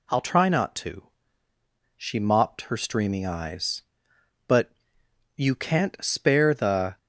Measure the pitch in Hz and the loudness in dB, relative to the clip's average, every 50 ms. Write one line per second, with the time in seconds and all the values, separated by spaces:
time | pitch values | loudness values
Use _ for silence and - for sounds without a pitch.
0 | _ - 127 127 - - - 175 180 190 175 135 98 - _ - - 82 - - | _ -2 -4 -4 -2 2 2 4 4 4 2 0 0 -2 _ -10 -10 -10 -10 -10
1 | - _ _ _ _ _ _ _ _ _ _ _ _ _ _ _ _ _ _ _ | -18 _ _ _ _ _ _ _ _ _ _ _ _ _ _ _ _ _ _ _
2 | - - - 113 104 104 107 110 110 - _ - - - 123 107 - - - 113 | -12 -6 -4 -2 2 4 4 4 4 2 _ -18 -8 -8 -6 -6 -6 -4 -2 -2
3 | 104 101 98 95 95 92 87 82 82 78 85 87 - - - - _ _ _ _ | -2 0 -2 -2 -4 -4 -6 -6 -6 -8 -8 -6 -6 -6 -6 -8 _ _ _ _
4 | _ _ _ _ _ _ _ _ _ - 127 120 - _ _ _ _ _ _ _ | _ _ _ _ _ _ _ _ _ 4 4 4 4 _ _ _ _ _ _ _
5 | _ _ _ _ _ _ _ - 139 135 131 _ - - 160 160 190 - - - | _ _ _ _ _ _ _ -2 -2 -2 -2 _ -2 -2 0 0 0 -2 -6 -10
6 | - - - - _ 139 139 147 151 151 147 - 113 101 98 95 92 92 90 _ | -8 -8 -8 0 _ 2 4 4 4 2 2 2 0 0 0 0 -2 -4 -6 _
7 | _ | _